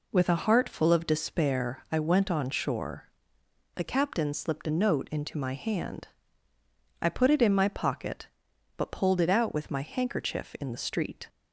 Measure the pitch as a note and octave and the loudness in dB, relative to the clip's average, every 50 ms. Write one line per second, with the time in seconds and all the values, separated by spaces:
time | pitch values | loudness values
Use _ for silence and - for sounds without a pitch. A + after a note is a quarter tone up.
0 | _ _ - F#3 F3 - F3 D#3+ - - A3 A#3+ B3+ - - - D#3 E3 E3+ E3 | _ _ 2 2 4 4 2 2 4 4 4 4 4 0 -2 0 4 4 4 4
1 | E3 - D#3 D#3 - - _ - D#3 C#3+ C3 B2+ B2 B2 C3+ - - _ D#3+ D#3+ | 4 0 0 0 0 -4 _ 0 2 2 2 0 -2 -4 -6 -8 -8 _ -2 -2
2 | D3+ D#3+ F3 G3 F#3+ - F3+ D3+ C3 C3+ - - - - B2 G#2+ D2+ D2 - D3 | 2 4 4 4 4 2 0 -2 -2 -2 -4 -4 -2 -2 -2 -2 -4 -6 -6 -10
3 | - _ _ _ _ _ _ _ _ _ _ _ _ _ _ - - - - C4 | -14 _ _ _ _ _ _ _ _ _ _ _ _ _ _ -6 -6 -2 0 0
4 | C#4+ D4 - - D3+ D3 D3 - - - D3+ D#3 - - D3+ E3 G#3 G#3+ E3+ C3+ | -2 0 0 -2 -2 0 -2 -4 -2 -4 -4 -2 -2 -2 0 2 2 2 2 0
5 | - - D3+ D3+ D3 - - D3+ C3+ B2+ C3+ C3+ - A3 G#3+ F3+ - - - - | 0 -4 -6 -6 -6 -4 -4 -4 -4 -4 -6 -4 -4 -4 -2 -2 -4 -6 -8 -10
6 | - - _ _ _ _ _ _ _ _ _ _ _ _ _ _ _ _ _ _ | -12 -16 _ _ _ _ _ _ _ _ _ _ _ _ _ _ _ _ _ _
7 | - E3+ - - B3 C4+ D4+ C4+ B3 G#3 G3 G3 F#3+ G3+ - - - C#3+ B2 - | -4 -4 2 2 4 4 6 4 4 4 4 4 2 2 0 -2 -2 -2 -2 -2
8 | - - - _ - _ _ _ _ _ _ _ _ _ _ - - - - - | -6 -8 -8 _ -12 _ _ _ _ _ _ _ _ _ _ -8 -6 -6 -4 -2
9 | G3 F#3 F#3+ F3 E3+ D#3+ F#3+ A3+ A#3 - - D3+ D3 - F3+ C3+ C#3 - - B3+ | 0 2 2 2 2 2 2 2 0 0 -2 -6 -4 -4 -6 -6 -6 -4 -4 -4
10 | B3+ B3 - C#3 - - - - - - - - C#3 C3 A#2 - - - - E3+ | -4 -2 -4 -6 -6 -4 -6 -6 -8 -8 -10 -8 -6 -6 -6 -6 -8 -4 -2 -2
11 | D#3+ - - _ - - _ _ _ _ | -4 -4 -6 _ -16 -18 _ _ _ _